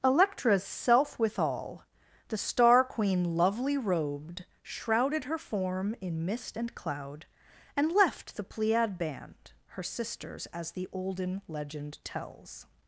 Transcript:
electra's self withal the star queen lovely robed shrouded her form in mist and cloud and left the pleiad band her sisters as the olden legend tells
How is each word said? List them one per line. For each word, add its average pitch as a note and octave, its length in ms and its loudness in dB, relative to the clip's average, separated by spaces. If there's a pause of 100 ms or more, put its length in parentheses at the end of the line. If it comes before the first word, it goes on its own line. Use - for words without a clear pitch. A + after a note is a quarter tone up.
electra's C4 600 4
self - 560 2
withal F3 680 -2 (440)
the G#3+ 80 -4
star A#3+ 460 6
queen F#3 520 0
lovely G#3+ 420 2
robed E3 680 -2 (180)
shrouded B3+ 640 0
her D4 120 -4
form F#3 640 -2
in E3 240 -2
mist A3 320 -6
and A#3 180 -4
cloud C#3+ 520 -8 (500)
and D4+ 160 2
left - 460 2
the G3 80 -4
pleiad A3 520 0
band D3+ 540 -6 (160)
her - 160 -10
sisters - 680 -8
as E3+ 180 -8
the F3+ 220 -4
olden F#3 560 -4
legend D3 560 -6
tells - 600 -10 (240)